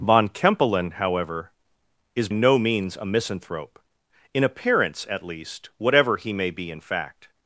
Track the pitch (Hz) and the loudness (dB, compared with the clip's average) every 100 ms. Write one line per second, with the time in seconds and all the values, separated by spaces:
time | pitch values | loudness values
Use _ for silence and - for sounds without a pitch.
0 | 101 113 104 - 180 214 127 95 87 82 | 6 4 4 2 2 4 2 2 -2 -2
1 | 95 90 82 82 82 _ _ _ _ _ | -2 -2 -4 -8 -12 _ _ _ _ _
2 | _ - 104 107 123 135 113 110 95 - | _ -4 -2 2 4 4 2 -2 -4 -8
3 | 98 113 - 95 - 82 73 - _ _ | -4 -2 -2 -10 -8 -10 -10 -18 _ _
4 | _ _ _ 135 131 - 247 220 92 - | _ _ _ -2 -2 0 0 0 0 -4
5 | - 98 90 82 80 - - _ 113 143 | -8 -8 -8 -12 -12 -16 -20 _ 4 4
6 | 123 104 113 98 92 85 85 80 - 90 | 4 0 -2 -4 -4 -4 -10 -10 -6 -6
7 | 73 _ - _ | -6 _ -20 _